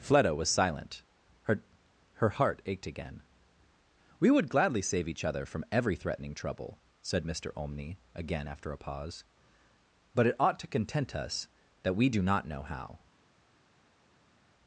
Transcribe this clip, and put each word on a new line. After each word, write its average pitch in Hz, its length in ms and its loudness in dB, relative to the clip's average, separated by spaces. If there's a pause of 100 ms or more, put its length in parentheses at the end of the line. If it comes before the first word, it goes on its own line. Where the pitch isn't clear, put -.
Fleda 127 320 6
was 80 160 0
silent; 85 540 0 (400)
her 110 200 0 (500)
her 113 160 2
heart 113 360 0
ached 95 220 -6
again. 78 340 -12 (1000)
"We 214 120 6
would 254 180 4
gladly 135 320 2
save 87 260 0
each 80 160 -6
other 71 220 0
from 80 260 -6
every 113 240 2
threatening 73 380 -6
trouble," - 460 -8 (240)
said 90 200 -2
Mister 80 280 -6
Olmney 73 460 -8 (180)
again 78 320 -4
after 73 260 -10
a 71 60 -8
pause; 71 480 -10 (880)
"but 117 120 6
it 120 140 4
ought 165 200 4
to - 140 -12
content 131 400 -2
us - 360 -6 (320)
that 92 140 0
we 123 120 4
do 107 140 2
not 95 260 2
know 69 140 -6
how. 71 380 -10 (1700)